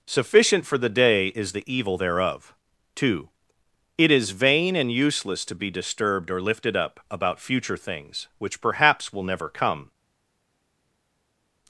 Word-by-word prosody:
Sufficient 210 -5 +4
for 140 - -1
the 120 -2 -1
day 110 -4 +4
is 105 -5 -5
the 100 - -7
evil 110 -8 -2
thereof.(two) 90 0 -4 0.7
It 160 -2 +6
is 120 -8 +4
vain 145 - +3
and 130 -7 0
useless 140 +4 -1
to - - -10
be 100 -2 -6
disturbed 95 0 -3
or 90 0 -3
lifted 110 +4 -2
up - - -3
about 90 - -3
future 130 -1 -3
things 80 -7 -9
which - - -8
perhaps 150 -1 +3
will 100 -2 -8
never 95 -2 -5
come. 70 -3 -3
110 Hz, 140 wpm, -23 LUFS, 95-140 Hz, 0.7 s, It